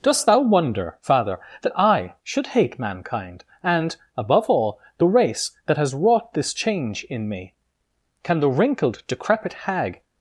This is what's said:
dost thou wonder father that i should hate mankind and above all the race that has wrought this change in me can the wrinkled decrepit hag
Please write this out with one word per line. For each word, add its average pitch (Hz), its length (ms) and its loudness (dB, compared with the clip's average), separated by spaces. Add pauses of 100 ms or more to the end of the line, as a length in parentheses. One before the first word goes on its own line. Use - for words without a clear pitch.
dost - 240 2
thou 220 140 6
wonder 160 600 2
father 110 400 0 (220)
that - 120 -2
i 180 480 2
should - 260 -6
hate 185 300 0
mankind 92 640 -8 (180)
and 165 340 -2 (180)
above 131 320 2
all 117 320 0 (200)
the 170 80 4
race 196 460 0 (120)
that 147 140 0
has 139 160 -2
wrought 220 400 2
this - 180 -4
change 143 520 -4
in 110 220 -6
me 95 280 -8 (680)
can 170 180 0
the 143 100 2
wrinkled 160 560 0
decrepit - 580 -4
hag 143 380 -4 (180)